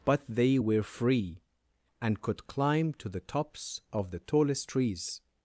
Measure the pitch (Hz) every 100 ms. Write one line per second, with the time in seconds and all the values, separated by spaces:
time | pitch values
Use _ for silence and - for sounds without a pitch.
0 | - 139 - 113 127 135 110 110 101 -
1 | 120 131 92 90 _ _ _ _ _ _
2 | 113 104 - 101 - - 143 151 160 -
3 | 104 92 - 143 151 - - - _ 110
4 | 95 87 - 151 147 139 - 135 123 90
5 | - - _ _